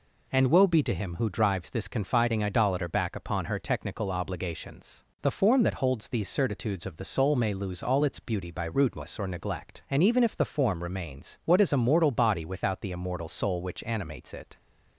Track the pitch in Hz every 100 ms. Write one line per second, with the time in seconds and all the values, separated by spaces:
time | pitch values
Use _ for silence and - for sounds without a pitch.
0 | _ _ _ 131 131 165 196 170 127 87
1 | 95 85 113 98 104 95 - 117 - 113
2 | 98 120 117 110 104 117 104 92 90 104
3 | 90 101 - 101 85 101 - 127 104 -
4 | 101 90 87 90 90 82 - 73 - -
5 | _ _ 139 - 196 269 143 - 131 123
6 | - 120 101 - 127 101 113 95 98 80
7 | 95 - 139 135 113 95 98 92 - 135
8 | 147 - - 107 87 85 85 85 - 78
9 | 73 - 98 87 104 80 - - _ 139
10 | 190 240 233 - 135 - 123 87 87 95
11 | 85 67 - - - 185 202 139 117 160
12 | 160 120 113 90 80 92 107 95 98 87
13 | 92 90 82 - 104 90 90 - 110 113
14 | 80 69 - 71 - - _ _ _